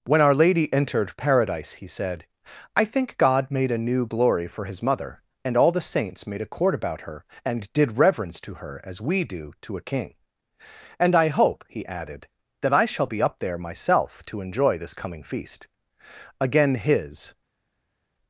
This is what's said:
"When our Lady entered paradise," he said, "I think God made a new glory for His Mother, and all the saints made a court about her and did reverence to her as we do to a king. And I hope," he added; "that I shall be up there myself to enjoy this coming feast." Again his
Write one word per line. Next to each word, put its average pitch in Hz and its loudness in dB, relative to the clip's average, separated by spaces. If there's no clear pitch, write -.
"When 147 4
our 143 6
Lady 165 4
entered 131 0
paradise," 110 0
he - -14
said, 90 -6
"I 220 4
think 262 -4
God 135 4
made 131 0
a 120 0
new 120 0
glory 110 2
for 101 -8
His 95 -8
Mother, 92 -2
and 123 -2
all 139 6
the 175 -2
saints - -4
made 101 -6
a 107 -4
court 180 0
about 92 -4
her 76 -12
and 120 -4
did 123 2
reverence 127 2
to 95 -12
her 71 -10
as 92 -12
we 175 -2
do 90 -8
to 101 -8
a 85 -10
king. 123 -4
And 180 4
I 165 4
hope," 151 2
he 107 -8
added; 78 -10
"that 131 2
I 190 4
shall - -2
be 110 -4
up 139 0
there 90 -4
myself 87 -2
to 104 -6
enjoy 95 0
this 82 -10
coming 85 -8
feast." - -10
Again 139 2
his 98 -2